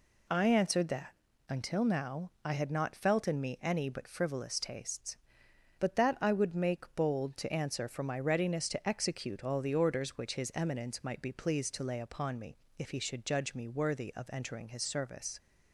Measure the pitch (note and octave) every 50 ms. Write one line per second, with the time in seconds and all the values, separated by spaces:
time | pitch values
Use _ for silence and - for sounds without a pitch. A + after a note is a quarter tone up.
0 | _ _ _ _ _ _ E3+ F3 G3 A3+ A#3 A3 G3 - - F3+ F3 D#3+ C#3 C3
1 | C#3+ - _ _ _ _ _ _ _ - C3+ C3 A#2 - E3+ F#3+ A#3+ A#3 F#3 D3
2 | C#3 B2 C3 D3+ F3+ F3+ _ _ _ D3+ D3+ C#3+ D3+ C#3 D3+ D#3 D#3 - - -
3 | - F#3+ G#3 A3 - F#3 D#3 C#3 C3+ B2+ B2+ - - E3 F3 E3 C#3+ C3+ B2+ C3+
4 | - - - - F3 D#3+ C#3 B2+ A#2 B2 - - - - B2+ A2 - - - -
5 | - - - - _ _ - - - - - - - - _ _ F#3 F#3 - -
6 | A#3 C4 - - - G#3 G#3 F#3+ G#3 F3+ E3 F3 F3+ F3 F3+ - - - - -
7 | D#3+ D3+ C#3+ C3+ C3+ C#3 C#3 - - - - D#3+ D3+ C#3+ - - A#2+ A#2+ - -
8 | C#3 C3+ B2+ C3 C3 D3+ D#3 E3 F3+ F3+ E3+ E3 - - - - - G3 G#3+ -
9 | - F#3 E3 - - B2 G2 - - B2+ C#3 C#3 C3 C#3 C3+ D#3 E3 E3 C#3 C3
10 | C3+ C#3 - - A#2+ - - - C3 - - D#3+ E3 E3 C#3 A#2+ A#2 B2 A#2+ -
11 | - C3 B2 - - B2+ C3 - - E3+ D#3 D3 C3 - - - C3+ B2+ B2 A#2+
12 | A#2 - - - C#3+ C3+ B2+ A#2 A2 F#2 - _ - _ - - C#3+ - - C3
13 | - - - A#2+ - - D3 C#3 C#3 - - B2+ A#2 A#2 A#2+ C#3+ D3+ D3+ D3 C3
14 | A#2+ G2 - - B2 - - C3+ B2 - A#2+ A2+ A#2 A2+ B2 - - - - D3
15 | C3 A#2 A#2+ - - - - - _ _ _ _ _ _